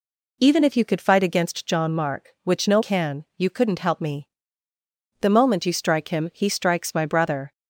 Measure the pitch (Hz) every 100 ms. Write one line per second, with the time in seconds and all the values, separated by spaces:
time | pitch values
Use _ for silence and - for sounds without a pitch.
0 | _ _ _ _ 262 311 294 247 214 185
1 | - 190 185 175 170 - - 170 160 160
2 | 147 135 - _ - 180 - 202 - 190
3 | 156 143 - _ 180 - 240 180 180 156
4 | 156 143 - _ _ _ _ _ _ _
5 | _ _ 208 214 262 185 180 - - 156
6 | - 160 165 _ 202 - 185 175 - 165
7 | 156 165 165 139 139 _